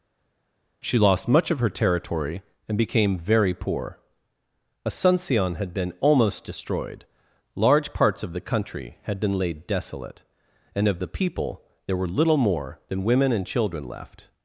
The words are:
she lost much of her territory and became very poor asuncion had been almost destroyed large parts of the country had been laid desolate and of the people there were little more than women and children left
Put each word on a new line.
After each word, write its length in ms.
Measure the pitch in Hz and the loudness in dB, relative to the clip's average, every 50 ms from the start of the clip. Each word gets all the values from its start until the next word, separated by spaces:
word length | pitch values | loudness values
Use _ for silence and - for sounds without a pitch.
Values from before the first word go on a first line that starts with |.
| _ _ _ _ _ _ _ _ _ _ _ _ _ _ _ _ - | _ _ _ _ _ _ _ _ _ _ _ _ _ _ _ _ -6
she 160 | - - 117 | 0 4 6
lost 300 | 104 101 95 90 - - | 6 6 6 4 2 4
much 200 | 123 160 170 - | 4 4 4 2
of 120 | 160 135 | -2 0
her 80 | 123 104 | 0 -2
territory 760 | - - 117 95 87 85 - - 85 80 73 73 82 92 _ _ _ _ _ | 0 2 2 2 2 0 -2 -4 -4 -2 -2 -4 -6 -8 _ _ _ _ _
and 100 | - 110 | -4 0
became 400 | 104 110 - - 113 107 101 95 | 0 0 0 2 2 2 2 0
very 380 | 87 82 98 110 113 104 92 87 | -2 0 2 2 4 4 2 0
poor 460 | - - 101 85 71 64 - - _ _ _ _ _ _ _ _ _ _ _ _ _ _ _ _ _ _ | -2 -4 -4 -4 -4 -6 -8 -12 _ _ _ _ _ _ _ _ _ _ _ _ _ _ _ _ _ _
asuncion 720 | 113 - - - 185 180 175 - - 135 107 95 90 85 | -8 -6 2 2 2 2 2 0 0 0 2 2 0 -2
had 180 | 78 101 90 87 | -4 -6 -4 -4
been 200 | 101 90 90 - _ | -4 -4 -4 -4 _
almost 420 | - 147 151 135 113 104 - - - | 2 4 4 6 4 2 0 -4 -12
destroyed 640 | - - - - - 98 85 71 50 50 53 - _ _ _ _ _ _ _ _ _ _ | -12 -12 -12 -6 -4 -4 -4 -4 -6 -10 -14 -18 _ _ _ _ _ _ _ _ _ _
large 380 | 98 107 120 143 151 147 - - | 2 4 4 4 4 2 -4 0
parts 280 | - 135 110 98 - | 2 2 2 2 -2
of 120 | - 90 82 | -8 -6 -6
the 80 | 90 | -8
country 560 | - - 135 110 98 - - 76 64 58 71 _ _ | -4 -2 -2 -2 -2 -4 -8 -10 -10 -10 -14 _ _
had 180 | - 101 95 | -6 -4 -2
been 100 | 107 101 | 0 0
laid 340 | 98 95 92 87 80 78 - | 0 0 0 -2 -4 -6 -6
desolate 580 | - 104 92 - - - 69 62 50 - - _ _ _ _ _ _ _ _ _ _ _ | -4 -4 -4 -4 -6 -10 -10 -10 -12 -14 -18 _ _ _ _ _ _ _ _ _ _ _
and 140 | 101 104 104 | 0 2 2
of 100 | 95 | 2
the 100 | 87 92 | 0 -4
people 540 | 85 - - 190 - - - 73 65 55 - _ _ _ _ _ | -8 -2 -2 -2 -2 0 -2 -4 -4 -6 -10 _ _ _ _ _
there 120 | - 95 | -4 -2
were 100 | 90 92 | -2 -2
little 300 | 85 90 120 165 165 156 | -2 0 0 2 2 2
more 420 | 147 123 104 90 76 69 65 73 _ _ _ | 2 2 2 2 0 -2 -8 -12 _ _ _
than 140 | 95 95 95 | -6 -2 0
women 280 | 110 120 131 139 135 | 2 2 2 2 2
and 140 | 123 101 92 | 0 -2 -2
children 380 | - - 123 113 95 85 76 71 | -2 -2 -2 -2 -2 -4 -6 -8
left 480 | 62 53 50 50 - - - - _ _ _ | -8 -10 -12 -12 -16 -18 -20 -20 _ _ _